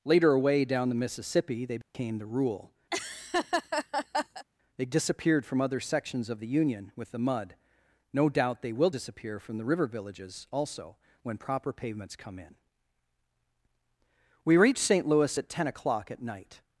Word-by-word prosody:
Later 160 Hz, +2 st, +7 dB
away 140 Hz, +1 st, +4 dB
down 125 Hz, -1 st, +1 dB
the 125 Hz, -, 0 dB
Mississippi 125 Hz, +1 st, -1 dB
they 120 Hz, -2 st, -5 dB
became 115 Hz, -1 st, -7 dB
the 105 Hz, -, -9 dB
rule. 125 Hz, +5 st, -2 dB, 2.1 s
They 130 Hz, -, -2 dB
disappeared 160 Hz, +2 st, +2 dB
from 130 Hz, -1 st, 0 dB
other 135 Hz, -1 st, 0 dB
sections 130 Hz, -6 st, -2 dB
of 120 Hz, -2 st, -5 dB
the 110 Hz, -, -9 dB
Union 125 Hz, -8 st, 0 dB
with 115 Hz, 0 st, -11 dB
the 120 Hz, -, -7 dB
mud; 120 Hz, -8 st, -2 dB, 0.6 s
no 145 Hz, +2 st, +4 dB
doubt 130 Hz, -4 st, +1 dB
they 120 Hz, -4 st, -5 dB
will 170 Hz, +10 st, +4 dB
disappear 115 Hz, -, -7 dB
from 110 Hz, +2 st, -9 dB
the 110 Hz, -, -7 dB
river 160 Hz, +2 st, +2 dB
villages, 100 Hz, -5 st, -11 dB
also, 145 Hz, +1 st, -5 dB, 0.3 s
when 115 Hz, -3 st, -5 dB
proper 135 Hz, +3 st, -4 dB
pavements 105 Hz, -5 st, -9 dB
come 95 Hz, -4 st, -14 dB
in. 85 Hz, -, -20 dB, 1.9 s
We 165 Hz, +1 st, +8 dB
reached 230 Hz, +9 st, +7 dB
Saint 195 Hz, -6 st, +5 dB
Louis 150 Hz, -2 st, +4 dB
at -, -, -3 dB
ten -, -, -2 dB
o'clock -, -, -2 dB
at -, -, -12 dB
night. 110 Hz, -5 st, -11 dB
130 Hz, 155 wpm, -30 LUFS, 115-145 Hz, 2.1 s, We